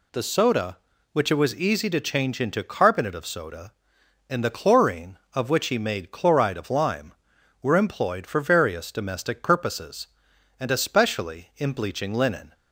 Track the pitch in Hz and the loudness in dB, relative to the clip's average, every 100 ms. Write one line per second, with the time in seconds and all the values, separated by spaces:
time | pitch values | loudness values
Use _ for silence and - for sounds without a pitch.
0 | _ 123 - - 233 156 90 - _ _ | _ -8 -2 2 4 2 -2 -10 _ _
1 | _ 151 147 147 143 113 185 214 214 170 | _ -2 0 2 2 0 0 0 0 -2
2 | - 143 131 120 117 107 - - 208 220 | -2 -2 -2 -2 -4 -4 -8 4 4 4
3 | 110 85 - 87 80 82 90 _ _ _ | -4 -6 -10 -10 -12 -14 -18 _ _ _
4 | _ _ _ 127 117 - 190 247 160 85 | _ _ _ -2 -2 0 4 6 4 0
5 | 85 95 _ 135 123 156 - 120 107 101 | -12 -20 _ -4 0 0 0 -4 -2 -4
6 | 90 - 175 151 107 87 - 131 151 78 | -6 0 4 4 4 -2 -4 -2 -2 -4
7 | 76 _ _ _ _ _ 127 170 208 - | -12 _ _ _ _ _ 2 2 2 0
8 | 101 90 - 151 143 175 131 85 - - | -2 -2 -4 -4 4 4 4 -2 -8 -6
9 | 98 92 - 117 - 175 131 - 80 - | -6 -6 -6 -6 2 2 2 -6 -12 -16
10 | - _ _ _ _ _ 127 131 - 196 | -18 _ _ _ _ _ -4 -2 2 2
11 | 233 - 85 82 - - 139 135 104 - | 2 -2 -8 -10 -18 -6 -4 -2 -4 -4
12 | 98 113 131 92 - _ _ | -4 0 0 -2 -14 _ _